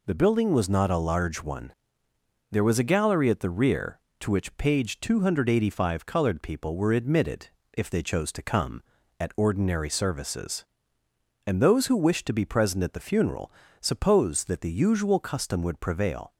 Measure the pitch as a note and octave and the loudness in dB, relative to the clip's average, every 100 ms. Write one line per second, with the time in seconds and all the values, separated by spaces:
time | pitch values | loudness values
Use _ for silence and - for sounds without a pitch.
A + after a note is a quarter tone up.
0 | - E2 F#3+ A3+ A3+ C#3 F#2+ G2 F#2+ F2 | -4 2 2 2 2 2 2 2 2 2
1 | E2 E2+ F2 D#2 D2 C2 B1+ _ _ _ | 0 0 -2 -6 -8 -10 -12 _ _ _
2 | _ _ _ _ _ G#2 G#2+ A2+ B2 F#3+ | _ _ _ _ _ 0 2 2 2 2
3 | G#3+ F3+ C3 G#2 F#2+ F2 C3+ C#2+ G1+ - | 2 2 2 2 -2 0 0 0 -4 -12
4 | _ _ - G2 - - D3 C#3+ A2 - | _ _ -2 -2 -2 -2 0 0 -2 -8
5 | - A3+ F#3+ D#3 A#2+ A#2 G#2 - F2+ E2 | -2 2 2 2 2 2 2 0 -2 -2
6 | - E3 C3+ D#2+ - D#2 D#2+ E2+ G#2 A#2 | -4 0 0 -2 -6 -8 -6 -2 0 0
7 | A#2+ D#3+ F2 A#1+ - _ _ - - F2+ | 2 0 0 -6 -14 _ _ -6 -2 -2
8 | - F2+ D#2 - - G#2+ C2 A#1 _ _ | 0 -2 -2 -8 -2 -2 -2 -8 _ _
9 | _ _ E2+ - G#2+ G2 F#2+ E2+ D2+ - | _ _ -6 0 0 2 0 0 -2 -2
10 | G2 D2 C#2 A#1+ G1+ - _ _ _ _ | -2 -2 -8 -10 -8 -10 _ _ _ _
11 | _ _ _ _ - F#2 D3 B3+ B3+ A#3+ | _ _ _ _ -2 4 4 4 2 2
12 | D#3+ F3 - A2 F#2+ A#2 G#2+ F#2 F2+ - | 2 0 -2 -2 0 2 0 0 -4 -4
13 | - G#3+ C#3+ C2+ - - - _ - - | -2 0 0 -2 -12 -18 -20 _ -6 -2
14 | F#3+ G#3 G2+ D2 - F2+ E2+ F2 F#3+ A3 | 4 4 2 -4 -4 -4 -4 0 0 0
15 | G3+ F#3+ - - - F2+ E2+ D#2+ - E2+ | 0 0 -2 -8 -4 -2 -2 -4 -6 -2
16 | F#2+ B1 - | -2 -4 -10